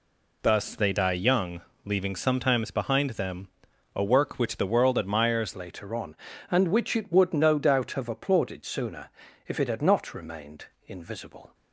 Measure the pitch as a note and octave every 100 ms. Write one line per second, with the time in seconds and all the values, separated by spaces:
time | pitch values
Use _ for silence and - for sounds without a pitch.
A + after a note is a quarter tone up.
0 | _ _ _ _ A#2+ G#2+ - - G2+ F#2+
1 | F#2 F#2 G#2+ B2+ F2+ F2 - _ G2+ G2+
2 | G2 F#2+ - B2+ B2+ A#2+ A2 - G2 C3+
3 | C#3+ G#2+ F#2+ F2+ F#2+ _ _ _ _ G2+
4 | G2+ C3 D3 - A#2 - F#2+ A#2 C3 A#2+
5 | F#2+ G#2 A#2 A#2 G#2+ F#2+ F2 - G2 A#2
6 | E2+ - - - - F3+ F3+ G#3+ - A3+
7 | - F3 F3+ D3 D#3 D3+ C#3+ C3+ - -
8 | A#2 A2+ - F#3 A#2+ - - - A#2 D2+
9 | D2 _ - _ - C#3+ B2+ A2+ D#3 G3
10 | - - E2 E2 D2 D#2 - _ - F#2+
11 | E2+ A2 - G1+ - _ _